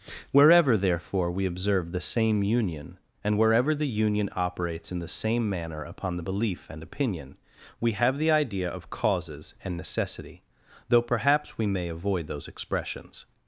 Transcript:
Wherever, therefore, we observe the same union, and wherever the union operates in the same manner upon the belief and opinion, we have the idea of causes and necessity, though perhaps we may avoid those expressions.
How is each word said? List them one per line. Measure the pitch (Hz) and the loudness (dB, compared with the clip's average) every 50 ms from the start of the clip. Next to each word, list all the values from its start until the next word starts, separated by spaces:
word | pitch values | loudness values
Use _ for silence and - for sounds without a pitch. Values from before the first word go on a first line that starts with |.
| _ - - - - - | _ -14 -16 -16 -12 2
Wherever, | - 139 143 156 170 175 156 139 113 | 4 6 8 8 8 6 6 4 2
therefore, | 98 95 92 87 85 - - - 95 87 87 | 4 4 2 2 0 -2 -2 0 0 0 0
we | 87 95 95 | 0 0 0
observe | 92 87 90 92 101 101 92 85 82 | 0 -2 -2 0 2 2 2 0 0
the | 87 87 | -4 -2
same | - - - 120 113 113 107 104 | -2 0 0 2 2 2 2 2
union, | 101 101 113 123 110 90 80 73 73 82 90 _ _ _ _ _ - | 2 2 2 2 2 0 -2 -6 -10 -12 -14 _ _ _ _ _ -2
and | 104 104 | 0 2
wherever | 104 110 110 110 117 127 147 156 | 4 4 6 6 4 4 2 0
the | 143 156 | 0 -2
union | 139 110 107 107 104 104 104 101 - - | -2 0 2 2 2 2 0 0 -2 0
operates | 92 90 90 - - 87 85 82 82 - - | -2 -2 -2 -2 -4 -4 -4 -4 -4 -6 -4
in | 92 | -4
the | 87 85 | -4 -2
same | 78 - - - 110 117 120 117 | -2 -4 -2 0 0 0 0 0
manner | 104 98 87 82 82 80 78 71 | 0 -2 -2 -4 -6 -6 -6 -8
upon | 78 87 - - 92 87 | -8 -8 -6 -4 -4 -2
the | 87 | -2
belief | 82 95 98 101 113 107 87 - - - | -4 -4 -2 -2 -2 -2 -2 -6 -8 -12
and | 82 78 78 | -12 -12 -10
opinion, | - - - 139 120 95 80 69 67 - _ _ _ _ - - - - _ | -12 -4 -2 -2 -2 -2 -4 -8 -12 -16 _ _ _ _ -20 -20 -20 -8 _
we | 120 117 | -2 0
have | 104 101 120 127 135 | 0 2 0 0 0
the | 143 156 160 | 0 0 2
idea | 156 151 151 117 101 95 90 87 | 2 2 0 0 -2 -2 -2 -2
of | - 92 - - | -4 -6 -10 -10
causes | - - - 110 98 87 82 80 73 71 - - - _ - | -8 0 2 2 2 2 -2 -6 -10 -10 -10 -14 -16 _ -6
and | 95 90 | -6 -4
necessity, | 85 87 - - - 101 - - - 76 73 85 - _ _ _ _ _ _ - - _ - | -4 -4 -4 -2 -2 -2 -2 -4 -8 -10 -12 -14 -18 _ _ _ _ _ _ -20 -20 _ 2
though | 123 120 | 2 2
perhaps | 120 - 123 110 104 139 147 151 - - - - | 4 2 -4 0 2 2 2 2 -2 -8 -4 -2
we | 110 | 0
may | 104 98 92 87 85 | 0 0 0 -2 -4
avoid | 82 82 87 101 98 90 78 76 | -6 -4 -2 -2 0 0 -2 -4
those | 76 73 - | -6 -8 -8
expressions. | - - - - _ 95 90 82 - - 67 - - - - - _ _ _ _ | -10 -12 -12 -6 _ -4 -4 -4 -6 -10 -10 -12 -14 -18 -18 -18 _ _ _ _